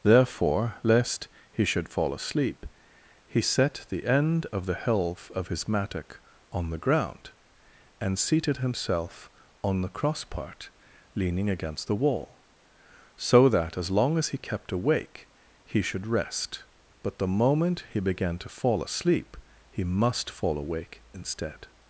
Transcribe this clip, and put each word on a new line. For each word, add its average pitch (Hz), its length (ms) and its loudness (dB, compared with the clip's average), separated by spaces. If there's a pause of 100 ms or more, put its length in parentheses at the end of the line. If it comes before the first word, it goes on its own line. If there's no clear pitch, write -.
Therefore, 107 800 4
lest 117 440 2 (240)
he 110 140 2
should 85 240 -2
fall 76 240 0
asleep, 123 520 -4 (600)
he - 160 2
set - 480 2
the 90 160 -4
end 156 420 2
of 92 180 -4
the 92 100 0
helve 90 560 -2
of 92 180 -4
his - 180 -4
mattock 101 540 -4 (300)
on 85 180 -2
the 82 80 -4
ground, 131 540 -2 (680)
and 95 180 0
seated 156 400 0
himself 98 720 -4 (340)
on 95 180 0
the 92 80 -2
cross - 340 -4
part, - 460 -10 (460)
leaning 95 340 0
against 82 400 -4
the 104 80 0
wall, 117 460 -2 (760)
so 127 320 8
that 82 300 2
as 87 120 -6
long 123 280 2
as 156 120 -2
he 135 80 -6
kept - 340 -8
awake 104 580 -2 (340)
he - 180 0
should 95 240 -4
rest, - 600 -4 (360)
but - 160 -4
the 95 100 0
moment 147 680 2
he 110 60 0
began 92 380 0
to - 120 -12
fall 110 340 0
asleep - 520 -2 (340)
he - 140 -4
must 101 460 0
fall 80 280 -2
awake 80 460 -8 (100)
instead. - 540 -10 (220)